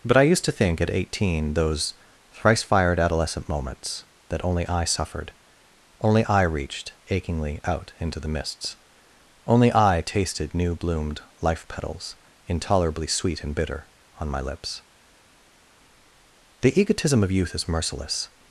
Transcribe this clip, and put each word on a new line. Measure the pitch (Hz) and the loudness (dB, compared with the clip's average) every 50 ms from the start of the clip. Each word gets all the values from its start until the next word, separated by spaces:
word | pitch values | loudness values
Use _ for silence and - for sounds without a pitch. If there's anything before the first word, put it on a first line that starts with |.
| - | 2
But | 117 120 | 6 6
I | 131 139 | 6 8
used | 151 180 - - | 6 4 2 2
to | - | -4
think | - - 107 90 82 - | 0 2 2 2 4 2
at | 104 - | 0 0
eighteen | - 95 90 - - - 107 92 85 78 78 76 76 | 0 -2 -4 -4 -4 -2 0 0 0 0 0 0 0
those | 85 80 78 78 76 - - - - - _ _ _ _ _ | 2 2 2 0 -2 -4 -6 -8 -12 -20 _ _ _ _ _
thrice | - - - 107 113 - - | -20 2 2 4 4 4 2
fired | - 107 98 92 87 87 85 | 2 2 4 4 4 2 2
adolescent | 85 85 85 80 80 - - 78 - | 2 2 2 0 0 -2 -4 -8 -6
moments | - 80 73 65 65 - - - - - - - _ _ _ _ _ | -4 -4 -4 -4 -6 -10 -10 -10 -10 -10 -10 -14 _ _ _ _ _
that | - 82 - | -6 -4 -2
only | 90 90 87 85 | -2 -2 -2 -2
I | - 87 87 85 | -2 -2 -2 0
suffered, | - - - 76 - - 80 76 - - _ _ _ _ _ _ _ _ _ _ _ _ _ | -2 -2 -4 -4 -6 -6 -12 -12 -12 -18 _ _ _ _ _ _ _ _ _ _ _ _ _
only | - 110 107 110 113 | 2 2 4 4 2
I | - 104 101 | 4 4 4
reached | 92 85 80 73 67 - - - - - - _ _ - | 4 2 0 -2 -6 -6 -10 -12 -12 -14 -18 _ _ -4
achingly | 98 92 - - 85 80 76 73 76 - - | -4 -2 -2 -4 -4 -4 -4 -4 -6 -6 -4
out | 92 85 73 - - - - | -4 -4 -4 -6 -12 -10 -8
into | 87 80 73 - | -6 -6 -6 -6
the | 76 78 | -6 -4
mists, | 78 73 - - - _ - - - _ _ _ _ - _ _ _ _ _ _ _ _ _ | -4 -4 -6 -8 -10 _ -12 -12 -12 _ _ _ _ -20 _ _ _ _ _ _ _ _ _
only | - 117 120 123 120 | 4 6 6 6 6
I | 113 110 107 101 90 82 - | 6 6 6 6 4 2 -2
tasted | - - 107 95 - - - 78 73 - | -2 -2 0 0 0 -2 -6 -6 -4 -2
new | 85 87 87 85 | 0 0 0 -2
bloomed | 78 - 85 82 78 76 76 73 - - - _ _ | -2 -2 -2 -2 -2 -2 -4 -6 -8 -12 -20 _ _
life | - 80 82 - - | -2 -2 -2 -2 -6
petals | - - - - - - - - - - - _ _ _ _ _ | -12 -10 -8 -8 -8 -8 -10 -12 -16 -16 -18 _ _ _ _ _
intolerably | - 90 80 - - 104 92 87 80 78 82 78 | -4 -4 -4 0 2 2 2 2 0 -2 -4 -4
sweet | - - - - 95 78 - - | -4 -4 -2 -2 -2 -4 -4 -6
and | 76 73 | -6 -4
bitter | 78 78 - - - - _ _ _ _ _ _ - | -4 -4 -4 -6 -10 -12 _ _ _ _ _ _ -8
on | 82 76 | -6 -6
my | 69 69 | -4 -4
lips. | 64 67 69 - - - - - _ _ _ _ _ _ _ _ _ _ _ _ _ _ _ _ _ _ _ _ _ _ _ _ _ _ _ _ _ _ _ _ _ _ _ _ | -6 -6 -8 -8 -10 -12 -12 -12 _ _ _ _ _ _ _ _ _ _ _ _ _ _ _ _ _ _ _ _ _ _ _ _ _ _ _ _ _ _ _ _ _ _ _ _
The | - 135 - 180 | 2 4 4 4
egotism | 202 - 208 - - 156 139 110 101 | 2 2 0 0 2 2 4 4 2
of | 92 | 4
youth | 95 95 90 - - | 2 0 0 0 -2
is | - - | -6 -4
merciless | - 82 82 80 - - - - - - - - - _ _ _ _ | -2 -2 -2 -2 -4 -6 -8 -8 -6 -6 -8 -8 -10 _ _ _ _